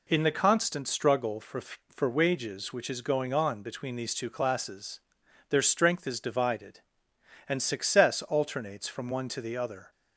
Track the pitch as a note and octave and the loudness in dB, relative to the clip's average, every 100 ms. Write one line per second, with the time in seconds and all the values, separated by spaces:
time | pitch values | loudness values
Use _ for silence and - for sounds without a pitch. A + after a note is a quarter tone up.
0 | _ D#3 D#3 - F#3+ A3 - D3 C3 - | _ 2 2 4 4 4 0 -4 -6 2
1 | D3 C#3 A2+ G#2+ - B2+ - - _ - | 4 4 0 -6 -8 -10 -10 -18 _ -2
2 | C3+ B2+ E3 F3 A2+ G2 - B2 - B2 | 0 4 2 2 -4 -8 -8 -8 -6 -6
3 | A#2+ C3+ B2+ C#3 D#3 G#2+ G#2+ - C3+ A#2+ | 0 0 2 0 0 -2 -8 -8 -8 -6
4 | A#2 - A#2+ - C3+ B2+ - G2 - - | -4 -4 -6 0 0 0 -4 -12 -14 -16
5 | _ _ _ _ _ C#3+ - - E3+ F3 | _ _ _ _ _ 4 4 4 4 4
6 | - A#2 B2 A2 B2 A2 G2 - _ _ | -6 -6 -4 0 0 -2 -8 -20 _ _
7 | _ _ _ - - C3+ - C3+ - G3+ | _ _ _ -20 -4 -4 -2 -2 4 6
8 | D#3 - - D3+ D3 C#3 G#2 G2+ - - | 6 2 -2 -2 0 -6 -8 -10 -10 -8
9 | B2 C3 B2+ - A2+ A#2+ A#2+ F#2+ - _ | -6 -6 -6 -6 -6 -4 -6 -8 -18 _
10 | _ | _